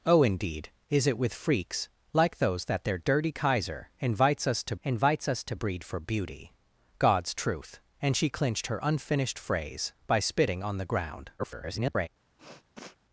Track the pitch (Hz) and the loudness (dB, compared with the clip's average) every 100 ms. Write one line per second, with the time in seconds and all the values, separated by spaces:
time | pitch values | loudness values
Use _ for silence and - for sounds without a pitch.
0 | - 170 123 92 92 78 - _ _ 147 | 6 6 6 4 -2 -6 -10 _ _ 2
1 | 131 113 123 - - 120 85 - - _ | 2 2 -2 -2 0 0 0 -8 -8 _
2 | _ 156 165 - 113 90 - 98 113 90 | _ 2 2 2 0 0 -2 -2 0 0
3 | 139 139 160 - 147 123 95 76 - _ | 2 2 0 0 2 2 0 -8 -12 _
4 | 131 104 135 147 139 117 - 98 143 117 | -2 4 4 4 0 -2 -4 -4 -2 2
5 | 135 156 - 123 - 107 107 90 - 90 | 2 2 -2 -4 -4 -4 -2 -4 -6 -8
6 | 80 110 87 69 - _ _ _ _ _ | -2 -2 -2 -8 -16 _ _ _ _ _
7 | 123 95 85 - 127 80 - - _ _ | 4 4 0 -4 -4 -4 -8 -20 _ _
8 | 143 131 147 - 135 107 - 110 147 156 | -2 0 -2 0 -2 -2 -4 -4 -2 -4
9 | - 143 127 - - 90 76 - - _ | -2 -2 -2 -6 -4 -4 -4 -8 -10 _
10 | - 113 - - 135 90 104 98 92 104 | 0 0 0 0 0 0 -4 -4 -2 -4
11 | 82 - 67 - - 113 87 107 117 104 | -4 -10 -16 -10 -10 -8 -10 -4 -2 -2
12 | 85 _ _ _ - - _ - - _ | -4 _ _ _ -20 -20 _ -20 -20 _
13 | _ | _